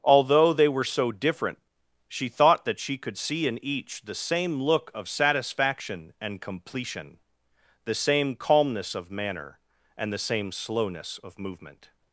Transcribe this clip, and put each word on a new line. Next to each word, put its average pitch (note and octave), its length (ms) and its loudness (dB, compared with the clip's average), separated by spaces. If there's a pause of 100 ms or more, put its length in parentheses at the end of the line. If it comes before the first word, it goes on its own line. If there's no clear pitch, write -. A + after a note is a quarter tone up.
Although C#3+ 500 8
they D3 140 6
were C3+ 160 0
so B2 280 0
different, A2 480 -2 (480)
she - 200 -8
thought D3+ 380 6
that A2 140 -2
she C#3 180 -6
could A2 200 -10
see D#3 300 -4
in A#2 160 -4
each C#3 380 -8
the G2+ 140 -10
same E3+ 460 -2
look D#3 320 0
of G2+ 140 -10
satisfaction C3+ 1120 -2
and G#2 220 -8
completion, F#2 800 -10 (640)
the A2+ 100 -2
same C#3+ 400 0
calmness C#3 600 2
of F2+ 160 -8
manner, F#2+ 480 -8 (360)
and G#2+ 160 -4
the G2+ 60 -4
same G2+ 340 -4
slowness G2+ 720 -6
of F#2 160 -18
movement. D#2+ 520 -14 (220)